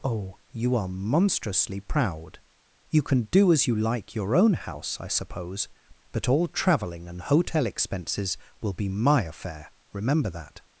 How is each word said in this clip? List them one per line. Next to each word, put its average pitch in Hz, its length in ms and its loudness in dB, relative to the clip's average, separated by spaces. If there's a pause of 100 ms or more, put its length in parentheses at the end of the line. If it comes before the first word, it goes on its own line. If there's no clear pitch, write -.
"Oh, 104 360 -2 (120)
you 123 240 0
are 101 120 0
monstrously 101 920 0
proud. 87 600 -2 (500)
You 156 120 4
can 131 220 2
do 185 300 6
as 151 140 2
you 120 80 2
like 110 400 -2
your 104 200 0
own 202 180 6
house, - 460 -6
I 90 80 -8
suppose. - 600 -6 (440)
But - 160 -2
all 151 200 2
travelling 90 600 0
and 87 140 -8
hotel 156 440 2
expenses 95 720 -4 (220)
will 104 140 -2
be 98 160 -2
my 113 340 4
affair, 78 480 -10 (220)
remember 117 380 0
that." 82 300 -12 (200)